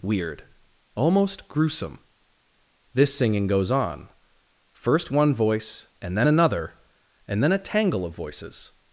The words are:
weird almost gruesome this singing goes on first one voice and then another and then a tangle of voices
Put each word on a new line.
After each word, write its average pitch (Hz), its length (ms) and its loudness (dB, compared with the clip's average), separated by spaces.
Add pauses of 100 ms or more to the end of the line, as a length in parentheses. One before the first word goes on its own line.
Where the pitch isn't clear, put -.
weird 90 420 -4 (520)
almost 190 520 0
gruesome 147 560 -4 (920)
this 139 200 4
singing 107 340 0
goes 98 240 2
on 92 380 -4 (640)
first - 380 0
one 147 220 4
voice 110 540 -2 (140)
and 92 160 -4
then 117 100 4
another 143 480 2 (540)
and 107 160 0
then 156 80 4
a 196 80 0
tangle 196 440 0
of 82 120 -6
voices - 560 -10 (220)